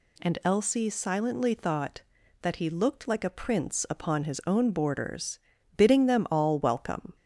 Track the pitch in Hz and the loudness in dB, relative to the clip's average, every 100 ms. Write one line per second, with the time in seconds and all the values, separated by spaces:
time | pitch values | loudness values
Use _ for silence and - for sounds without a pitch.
0 | _ - 175 165 175 196 202 240 220 - | _ -6 -4 -2 0 0 -2 -2 -2 -4
1 | 196 190 233 240 247 - 175 151 139 - | -4 -4 -4 -2 -2 -2 -2 -2 -4 -10
2 | _ _ _ _ 175 - 160 165 240 - | _ _ _ _ -6 -4 -4 0 -2 -2
3 | - 220 180 - - 220 - - - - | -4 -2 -4 -6 -2 -2 -2 -6 -6 -6
4 | - 151 151 135 - 202 247 170 151 139 | -2 -2 -2 -6 0 2 2 0 -2 -2
5 | 117 - - - _ _ _ - 214 269 | -6 -8 -10 -12 _ _ _ 4 6 8
6 | 254 240 180 156 151 151 143 117 - - | 6 2 2 2 2 2 2 0 -4 -10
7 | - - | -10 -20